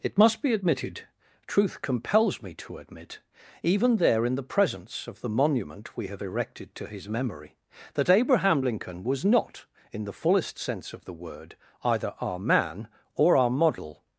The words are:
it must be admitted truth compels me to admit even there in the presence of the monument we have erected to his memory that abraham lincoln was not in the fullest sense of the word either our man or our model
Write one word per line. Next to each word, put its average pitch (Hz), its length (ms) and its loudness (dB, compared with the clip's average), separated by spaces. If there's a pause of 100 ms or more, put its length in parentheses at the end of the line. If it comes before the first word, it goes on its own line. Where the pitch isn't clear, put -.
it - 160 -2
must 214 240 6
be 269 100 0
admitted 170 560 -2 (380)
truth - 380 0
compels 175 580 0
me 90 140 -10
to - 240 -12
admit 82 400 -16 (420)
even 208 360 4
there 120 280 4
in 123 80 2
the 131 80 -2
presence 127 680 -2
of 110 140 -12
the 120 80 -4
monument 110 680 0
we 104 120 -6
have 98 160 -8
erected 101 520 -6
to 104 120 -8
his 95 200 -10
memory 104 480 -4 (380)
that 139 160 0
abraham 190 540 4
lincoln 98 420 -4
was 131 220 -2
not - 400 2 (260)
in 104 140 -6
the 98 80 -6
fullest - 440 0
sense - 360 -8
of 117 100 -16
the 92 80 -10
word 80 460 -12 (260)
either 113 380 0
our 92 180 -4
man 104 480 0 (280)
or 160 200 4
our 123 140 4
model 127 520 -2 (160)